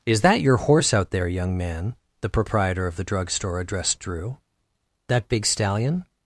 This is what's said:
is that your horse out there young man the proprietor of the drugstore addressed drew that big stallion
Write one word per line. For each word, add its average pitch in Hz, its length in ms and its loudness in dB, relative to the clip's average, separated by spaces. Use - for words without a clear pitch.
is 110 160 2
that 196 200 4
your 135 160 6
horse 147 360 4
out 101 180 0
there 90 160 0
young 90 300 -2
man 87 380 -4
the - 80 -4
proprietor 95 580 0
of 85 80 -6
the - 80 -6
drugstore 92 560 -4
addressed 90 400 -4
drew 95 380 -8
that 123 220 0
big 110 160 0
stallion 113 600 0